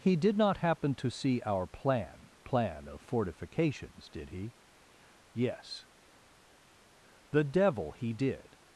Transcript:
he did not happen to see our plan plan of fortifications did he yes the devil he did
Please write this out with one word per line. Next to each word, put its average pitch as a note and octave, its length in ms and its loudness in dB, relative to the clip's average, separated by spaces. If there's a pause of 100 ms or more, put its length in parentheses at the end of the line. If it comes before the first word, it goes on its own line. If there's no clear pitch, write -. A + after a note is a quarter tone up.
he F#3 140 4
did F#3+ 200 2
not G3+ 300 2
happen D#3 300 2
to B2 160 -2
see B2 320 0
our F#2+ 240 0
plan - 640 -2 (140)
plan E2 420 -2
of D2 140 -14
fortifications - 1040 -2
did D2 220 -12
he G2 240 -10 (800)
yes - 540 -6 (1400)
the D3+ 100 4
devil C#3 480 2
he A#2 220 -4
did A#2 440 -4 (180)